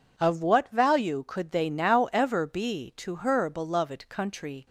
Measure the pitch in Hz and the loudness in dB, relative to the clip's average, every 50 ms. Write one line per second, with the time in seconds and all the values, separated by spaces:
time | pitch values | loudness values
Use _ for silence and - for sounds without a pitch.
0 | _ _ _ _ 170 165 170 165 165 165 208 262 - - 220 226 247 277 311 294 | _ _ _ _ 2 2 2 2 2 4 4 4 2 0 0 2 4 4 4 4
1 | 226 170 147 139 139 - - 190 175 160 - 175 160 160 151 151 165 196 226 240 | 2 0 -2 -4 -6 -6 -6 -6 -6 -2 -2 -2 0 0 -2 0 2 4 4 4
2 | 247 - - 214 269 262 233 175 156 147 - 175 220 240 220 156 120 - _ - | 4 2 2 0 2 2 0 -2 -2 -2 -4 -4 -4 -4 -4 -6 -8 -10 _ -12
3 | - 196 175 170 185 247 269 254 190 151 147 165 160 160 170 175 165 139 135 - | -10 -10 -8 -4 -2 0 2 2 0 0 -2 -6 -6 -2 0 0 0 -2 -6 -14
4 | - _ - - 196 202 196 - - 147 139 135 131 _ | -14 _ -6 -4 -4 -4 -6 -8 -10 -10 -10 -10 -14 _